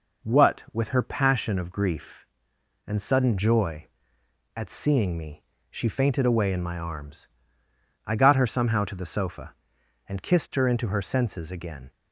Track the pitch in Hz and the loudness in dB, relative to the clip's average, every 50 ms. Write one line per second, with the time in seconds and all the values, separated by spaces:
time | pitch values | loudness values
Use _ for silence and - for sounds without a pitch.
0 | _ _ _ _ _ 110 117 143 143 104 - - - - - 110 110 - - 127 | _ _ _ _ _ 2 4 6 6 6 4 -2 -18 -8 -4 -4 -4 0 0 -2
1 | 117 _ - - 139 135 135 123 - - 101 92 87 87 - 101 101 95 82 76 | 0 _ -4 0 2 2 2 0 0 -2 -2 -2 -2 -4 -2 0 0 0 0 -2
2 | - - - - - _ _ _ _ _ _ _ _ _ _ _ _ - 104 104 | -8 -16 -20 -20 -20 _ _ _ _ _ _ _ _ _ _ _ _ -4 -4 -2
3 | - - 135 131 127 127 107 90 95 110 117 113 98 85 78 78 - _ _ _ | 0 2 2 2 4 2 2 2 2 4 4 2 2 0 -4 -10 -14 _ _ _
4 | _ _ _ _ _ _ _ _ _ _ _ 117 110 - - - - 147 147 131 | _ _ _ _ _ _ _ _ _ _ _ -8 -6 -4 -4 -2 0 2 2 2
5 | 104 92 85 82 80 76 73 - _ _ _ _ _ _ - - - 110 - - | 2 0 -2 -4 -6 -8 -12 -14 _ _ _ _ _ _ -10 -4 -4 -2 0 2
6 | 131 143 127 143 123 123 120 113 104 98 92 90 87 87 87 85 85 85 80 76 | 0 0 2 2 2 2 2 2 2 2 0 -2 -2 -4 -4 -4 -6 -6 -6 -8
7 | 73 73 - - - _ _ _ _ _ _ _ _ _ _ _ _ _ _ _ | -10 -14 -16 -18 -20 _ _ _ _ _ _ _ _ _ _ _ _ _ _ _
8 | _ 110 113 107 131 139 143 131 131 117 - 127 120 117 113 107 104 - 98 90 | _ -6 0 4 6 6 6 6 2 0 0 -2 0 0 0 0 -2 -2 -4 -8
9 | 90 - - 104 98 87 - - 67 - _ _ _ _ _ _ _ _ _ _ | -6 -4 -2 -2 -2 -2 -4 -10 -14 -14 _ _ _ _ _ _ _ _ _ _
10 | _ - 98 98 - - 180 165 - - - 135 131 123 120 113 123 95 95 104 | _ -8 -8 -8 0 0 2 2 2 0 0 0 2 2 2 0 0 0 0 -2
11 | 98 - - 131 123 - - 90 82 80 92 85 - 82 78 67 65 64 _ _ | -2 0 0 0 0 0 -2 -6 -6 -6 -8 -8 -8 -8 -10 -10 -14 -16 _ _
12 | _ _ | _ _